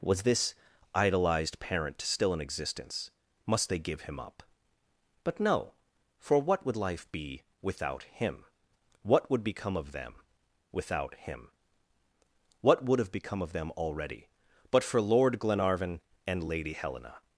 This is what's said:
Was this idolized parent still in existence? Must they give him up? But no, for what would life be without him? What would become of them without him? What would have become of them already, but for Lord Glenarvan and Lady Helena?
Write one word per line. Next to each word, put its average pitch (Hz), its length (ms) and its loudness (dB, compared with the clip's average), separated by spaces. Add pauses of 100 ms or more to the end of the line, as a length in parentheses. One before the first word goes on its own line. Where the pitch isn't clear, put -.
Was 95 200 2
this - 320 2 (400)
idolized 90 640 2
parent 78 420 -4
still - 320 0
in 80 80 -4
existence? - 680 -8 (340)
Must 110 240 0
they 92 80 0
give 80 240 -6
him 71 180 -10
up? - 220 -14 (840)
But - 160 -2
no, 208 340 0 (440)
for 147 240 2
what 185 240 0
would 123 100 0
life 95 360 -2
be 71 320 -8 (180)
without 76 420 -4
him? - 420 -6 (580)
What 107 260 4
would 123 140 2
become 101 320 -4
of 73 160 -4
them 65 240 -10 (560)
without 82 440 -4
him? 60 340 -12 (1120)
What 143 220 8
would 127 160 4
have 101 120 -2
become 98 300 -4
of 82 100 -4
them 80 200 -4
already, 78 580 -6 (420)
but 127 140 6
for 120 160 4
Lord 120 360 6
Glenarvan 95 640 2 (260)
and 92 200 0
Lady 80 280 -4
Helena? 62 460 -8 (180)